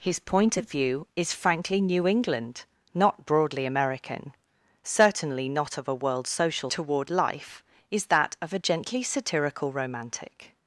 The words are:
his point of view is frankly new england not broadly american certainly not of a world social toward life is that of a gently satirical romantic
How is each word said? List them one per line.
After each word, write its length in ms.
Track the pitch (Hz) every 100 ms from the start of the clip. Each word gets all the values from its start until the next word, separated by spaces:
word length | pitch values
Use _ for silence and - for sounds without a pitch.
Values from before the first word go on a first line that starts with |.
his 160 | 185 160
point 400 | - 185 220 269
of 100 | 233
view 380 | 143 131 135 -
is 160 | - 170
frankly 480 | - 180 170 - 196
new 280 | 190 180 175
england 580 | 220 240 123 117 - - _ _
not 360 | 170 196 - -
broadly 400 | 151 151 139 131
american 680 | 139 135 131 - - - _ _ _ _ _
certainly 680 | - - 208 - 151 131 131
not 300 | 147 147 -
of 100 | 135
a 60 |
world 320 | 131 135 127
social 460 | 127 - 165 - 131
toward 440 | - 147 143 139
life 500 | 180 151 - - - _ _ _
is 140 | 208 -
that 300 | 160 - -
of 100 | 165
a 60 | 190
gently 460 | - 165 - 254
satirical 680 | 247 277 - 160 147 - 143
romantic 840 | 135 131 123 117 - - _ - _